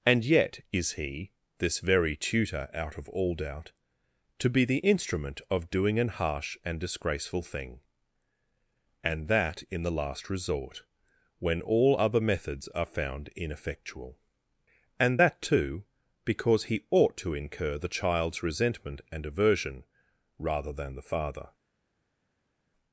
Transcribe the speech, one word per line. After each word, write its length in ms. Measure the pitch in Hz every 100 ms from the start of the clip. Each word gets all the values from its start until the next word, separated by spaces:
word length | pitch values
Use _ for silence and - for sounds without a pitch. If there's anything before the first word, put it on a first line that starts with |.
And 200 | - 123
yet 360 | 117 156 - - _
is 220 | 92 82
he, 380 | - 71 71 98 _ _ _
this 200 | 87 -
very 360 | 87 95 80
tutor 540 | 73 - 113 104 76 67
out 240 | 80 78 76
of 100 | 73
all 260 | 95 90
doubt, 360 | 82 73 71 - _ _ _ _ _ _ _
to 100 | 127
be 160 | 127
the 140 | 123 131
instrument 640 | 196 202 - 82 71 69 -
of 200 | 95 85
doing 300 | 92 101 107
an 80 | 120
harsh 500 | - 82 73 - -
and 140 | 87 82
disgraceful 640 | 87 - 85 73 - 90
thing, 360 | - 73 64 62 _ _ _ _ _ _ _ _ _ _ _ _
and 240 | 82 80 78
that 360 | 110 82 - -
in 140 | 90
the 80 | 85
last 380 | 80 71 67 -
resort, 540 | 95 90 73 64 - _ _ _ _ _ _
when 240 | 87 85
all 360 | - 110 131 139
other 240 | 110 113
methods 480 | 110 95 - 71 -
are 160 | - 85
found 440 | - 69 69 73 -
ineffectual; 800 | 82 73 - 71 - - 64 - _ _ _ _ _ _ _ _
and 220 | 123 127
that 240 | 170 -
too, 440 | - 135 69 80 - _ _ _ -
because 380 | 104 95 90
he 200 | - 113 _
ought 260 | 185 131 -
to 160 | 90
incur 460 | 73 73 - 80 73
the 100 | 87
child's 540 | - 92 85 82 -
resentment 580 | 85 76 120 113 - 71 _
and 140 | 80
aversion, 600 | 76 73 107 95 - 67 - _ _ _ _ -
rather 360 | 78 76 73
than 220 | 71 69
the 80 | 65
father? 460 | - 82 76 69 - _ _ _ _ _ _ _ _ _ _ _ _ _ _